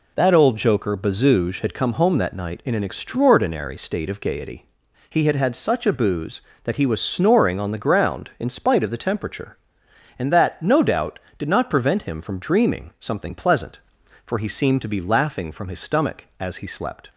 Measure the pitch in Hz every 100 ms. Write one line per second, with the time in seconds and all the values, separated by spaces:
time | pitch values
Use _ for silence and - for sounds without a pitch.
0 | _ - 180 175 143 110 120 104 101 101
1 | 101 98 135 107 87 95 107 - 123 113
2 | 175 160 92 98 85 - 135 113 98 -
3 | - 254 277 180 92 80 71 69 - 90
4 | 78 101 95 73 67 60 _ _ _ _
5 | _ 160 151 139 131 120 - 240 220 139
6 | 107 87 82 - _ _ - 117 139 110
7 | - - 196 233 98 92 101 110 135 190
8 | 127 65 - _ 120 - 240 240 107 117
9 | - 208 104 - - - _ _ _ _
10 | _ - 131 170 151 - 165 294 160 85
11 | 80 - _ _ 147 202 247 143 120 196
12 | - 80 - 95 - 185 226 95 - _
13 | - 104 87 90 180 165 64 - _ _
14 | _ - - 117 107 - 139 135 107 101
15 | 87 117 147 - 82 - 92 85 - 151
16 | 139 - _ _ 92 - 98 - 80 -
17 | -